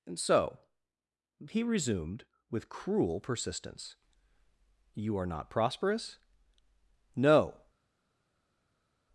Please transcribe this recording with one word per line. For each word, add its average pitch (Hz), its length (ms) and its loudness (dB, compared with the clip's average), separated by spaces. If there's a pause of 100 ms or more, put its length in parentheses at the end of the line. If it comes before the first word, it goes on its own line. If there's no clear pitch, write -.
"And 175 140 -10
so." 127 400 2 (880)
he 226 140 -2
resumed, 117 640 -2 (240)
with 113 200 -6
cruel 110 520 0
persistence, - 760 -8 (960)
"you 107 240 -2
are 90 80 0
not 80 240 -6
prosperous?" 190 720 -2 (960)
"No." 131 500 4 (1500)